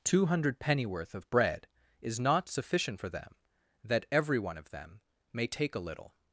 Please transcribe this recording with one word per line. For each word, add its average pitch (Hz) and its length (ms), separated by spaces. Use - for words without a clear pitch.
Two 185 220
hundred 156 340
pennyworth 110 540
of 95 160
bread 98 380
is 113 180
not 147 300
sufficient - 500
for 95 120
them, 82 260
that 113 280
every 147 280
one 90 180
of 76 140
them 80 300
may 117 140
take - 280
a 110 40
little. 85 360